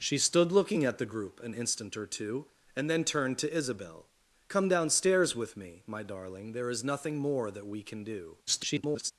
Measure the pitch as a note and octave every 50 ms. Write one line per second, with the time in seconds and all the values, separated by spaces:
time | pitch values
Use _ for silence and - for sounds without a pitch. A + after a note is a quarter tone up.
0 | - - D3 C3+ - - - F3 F3 E3+ F#3 G3+ F#3 - G3+ E3+ C#3+ B2 A#2 -
1 | B2+ A2 G#2 A2 G2+ F#2 - - - A#2 G#2+ A#2+ A#2+ - - - A2 G2 - A2+
2 | G#2 - - - A2 G#2 A#2 C3+ D3+ - _ _ _ - - C3+ C#3+ D#3 D#3+ E3
3 | D#3+ - - D3+ C3+ C3 C3 - - D3 D#3+ E3 C#3+ B2+ A#2 G2 G2 E2 D#2+ D#2+
4 | - _ _ _ _ _ _ _ _ _ - G3 F#3+ F#3+ F3+ F3 E3 D#3 - -
5 | - F#3 F#3 F#3 F3 - - A#2 A2+ - - G#2 F#2+ F2+ E2 F#2 - - G#2+ G#2+
6 | G#2+ G2+ G2+ F#2+ F#2+ F#2 F#2 F#2+ G#2 A2+ A2 B2 B2 A#2+ B2 A2+ A2+ C#3 C#3+ C#3
7 | - D#3+ D3+ D3 C#3 C#3+ C#3+ C3 A2+ G#2 F#2+ G#2 G2+ G#2 G#2 G#2+ G2+ - A2+ G#2+
8 | G#2 A2 A2 G2 E2+ D#2+ E2+ _ _ - - - - - D3+ C#3 - D3 D3 B2+
9 | - - _